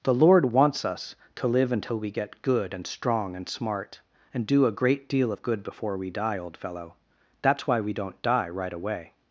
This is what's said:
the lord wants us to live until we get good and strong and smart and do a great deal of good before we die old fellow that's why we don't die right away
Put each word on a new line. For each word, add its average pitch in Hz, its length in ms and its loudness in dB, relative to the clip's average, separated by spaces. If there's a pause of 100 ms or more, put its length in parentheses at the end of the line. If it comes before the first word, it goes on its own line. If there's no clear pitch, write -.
the 131 100 4
lord 156 380 6
wants 139 320 4
us 92 320 -6 (200)
to - 120 -2
live 123 240 2
until 113 280 -4
we 107 100 -6
get 104 320 -8
good 110 320 -2
and 90 140 -10
strong 107 480 -2
and 92 120 -10
smart 104 540 -6 (300)
and 117 140 -4
do 139 200 4
a 113 60 2
great 127 360 0
deal 127 240 0
of 101 120 -4
good 107 220 -4
before 101 340 -6
we 95 140 -6
die 101 260 -2
old 87 200 -10
fellow 87 380 -10 (460)
that's 139 260 2
why 120 120 2
we 104 140 -2
don't 98 280 -6
die 120 280 0
right 92 240 -6
away 87 400 -6 (180)